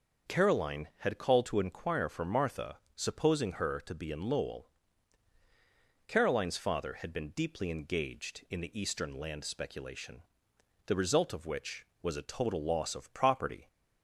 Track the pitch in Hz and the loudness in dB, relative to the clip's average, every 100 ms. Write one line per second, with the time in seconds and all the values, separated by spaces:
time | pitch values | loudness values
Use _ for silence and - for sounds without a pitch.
0 | _ _ - 170 202 135 76 73 76 _ | _ _ -4 2 4 4 0 -4 -8 _
1 | 101 - - 127 123 107 92 - 170 160 | -4 -2 4 4 6 2 0 -2 -2 0
2 | 92 - 85 120 139 - - - _ - | 0 -2 0 2 2 -2 -8 -10 _ -4
3 | - - 156 156 107 - 78 71 - 82 | -4 2 2 4 0 0 -2 -2 -6 -6
4 | 82 76 101 143 67 60 - _ _ _ | -4 -2 0 0 0 -6 -12 _ _ _
5 | _ _ _ _ _ _ _ _ _ _ | _ _ _ _ _ _ _ _ _ _
6 | - 214 226 120 90 - - 76 73 - | 0 4 6 4 2 0 0 0 -2 -8
7 | 87 85 76 - 160 - 90 80 71 85 | -6 -6 -6 -2 -2 -2 -4 -4 -2 -2
8 | 69 60 - - - 92 85 110 95 - | -2 -6 -12 -12 -8 -6 -6 -4 -4 -4
9 | 78 67 78 76 - - 73 - 65 65 | -6 -4 -6 -6 -8 -6 -8 -6 -10 -10
10 | - - - _ _ _ _ _ - 95 | -12 -16 -20 _ _ _ _ _ 0 2
11 | 90 147 180 85 80 71 - - - _ | 6 4 4 -4 -4 -4 -4 -12 -14 _
12 | 85 73 - - 120 87 76 82 78 - | -2 -2 -8 -2 0 0 2 0 0 -6
13 | - - 131 131 73 - - _ _ _ | -10 2 4 4 -2 -4 -16 _ _ _